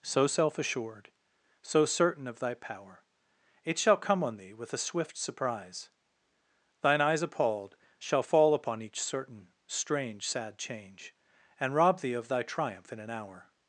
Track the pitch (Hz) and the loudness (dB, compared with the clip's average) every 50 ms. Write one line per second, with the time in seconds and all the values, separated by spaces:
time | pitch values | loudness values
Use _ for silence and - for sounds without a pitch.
0 | - - - 139 139 143 - - 160 151 - - 143 - - 135 113 113 110 104 | -8 0 2 4 4 4 4 2 2 2 2 -2 -4 -4 -4 -4 -6 -8 -12 -16
1 | - - _ _ _ _ _ _ _ _ _ _ - - - 156 156 147 - - | -20 -20 _ _ _ _ _ _ _ _ _ _ -14 2 4 4 4 4 4 4
2 | 175 175 160 147 135 123 113 - 131 120 120 _ - - 110 95 101 95 95 - | 2 2 2 -2 -10 -12 -8 -6 -4 -6 -4 _ -10 -12 -12 -12 -14 -20 -20 -20
3 | _ _ _ _ _ _ _ _ _ _ _ _ _ 160 165 - - 226 202 - | _ _ _ _ _ _ _ _ _ _ _ _ _ -6 -4 2 4 4 4 4
4 | - - 202 185 156 123 110 101 95 95 104 110 117 - - - - - - 175 | 4 0 2 2 2 -2 -4 -6 -14 -16 -12 -12 -8 -8 -6 -6 -6 -4 -4 -4
5 | 160 - - - - - 123 - 135 123 117 104 92 90 92 - - - _ _ | -4 -4 -8 -10 -10 -10 -6 -2 -2 -2 -2 -4 -10 -12 -14 -14 -16 -16 _ _
6 | _ _ _ _ _ _ _ _ _ _ _ _ _ _ _ _ - 143 143 147 | _ _ _ _ _ _ _ _ _ _ _ _ _ _ _ _ 2 2 4 4
7 | 147 151 160 151 170 156 - - 147 117 107 104 98 98 - _ _ _ _ _ | 4 2 2 0 -2 -4 0 0 0 2 0 -2 -8 -12 -18 _ _ _ _ _
8 | - - 147 139 120 - - 156 156 156 151 147 - 127 113 110 110 107 - - | -4 0 0 0 2 4 6 6 8 6 4 2 0 -4 -6 -6 -8 -12 -10 -10
9 | - - - 131 131 - 120 104 95 _ _ _ _ _ - - - - 151 143 | -8 -6 -6 -8 -8 -10 -18 -20 -20 _ _ _ _ _ -8 -8 -4 -2 -2 -4
10 | 135 120 107 101 - - - 127 113 107 101 - - - 123 107 101 95 98 95 | -4 -6 -8 -8 -8 -6 -6 -6 -8 -8 -10 -12 -10 -10 -10 -12 -12 -18 -20 -20
11 | - - _ _ _ _ _ _ _ _ _ _ 139 131 139 151 170 185 180 156 | -20 -20 _ _ _ _ _ _ _ _ _ _ -4 0 4 6 6 6 4 2
12 | - 127 120 120 113 - 135 123 120 - - - 151 123 98 92 - - 117 110 | -2 -4 -4 -4 -4 -2 -2 -2 -2 -4 -4 -4 -4 -4 -4 -10 -14 -14 -14 -12
13 | 107 107 117 113 107 98 95 92 - _ _ _ _ | -10 -8 -8 -8 -10 -12 -16 -20 -20 _ _ _ _